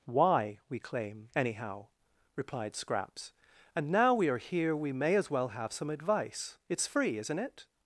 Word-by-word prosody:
"Why, 120 - +4
we 125 -5 -5
claim, 110 -2 -7
anyhow," 110 -6 -2 0.5
replied - - -6
Scraps, - - -4 0.4
"and 155 -3 -1
now 235 +7 +7
we 235 - +4
are 125 - +2
here 160 +4 0
we 150 -2 -2
may 150 +8 +3
as 200 -3 +3
well 130 -3 0
have 110 -1 -6
some 155 - -4
advice. 160 +8 -1
It's - - +2
free, 285 - +1
isn't 130 - -3
it?" 255 +6 -7
145 Hz, 170 wpm, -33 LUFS, 115-170 Hz, 0.5 s, now